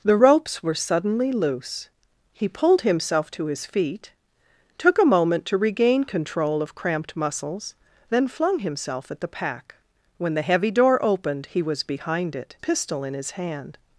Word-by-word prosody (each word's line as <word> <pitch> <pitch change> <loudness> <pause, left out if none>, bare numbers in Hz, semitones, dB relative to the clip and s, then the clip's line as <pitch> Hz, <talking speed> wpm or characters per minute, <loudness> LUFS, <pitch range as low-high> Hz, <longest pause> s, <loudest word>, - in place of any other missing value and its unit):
The 210 0 +5
ropes 270 - +6
were 160 -1 -1
suddenly 210 +11 0
loose. 145 - -3 0.4
He 210 - -3
pulled 330 - +4
himself 160 -5 +1
to 160 - -6
his 145 -2 -5
feet, 190 0 -4 0.6
took 360 +3 +5
a 420 - +7
moment 170 - +4
to 195 - +1
regain 235 +6 +3
control 155 - -2
of 150 - -10
cramped 160 -2 -4
muscles, 155 +5 -5 0.3
then 250 +3 +2
flung 335 +6 0
himself 140 -5 -6
at - - -9
the - - -5
pack. - - -7 0.4
When 170 -3 -3
the 155 - 0
heavy 180 +6 +2
door 255 +3 +5
opened 155 -9 -1
he 180 - -2
was 155 -3 -2
behind 160 +2 -4
it, 125 - -12
pistol 170 - -2
in 135 0 -7
his 135 0 -6
hand. 165 -8 -8
175 Hz, 165 wpm, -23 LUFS, 155-225 Hz, 0.6 s, a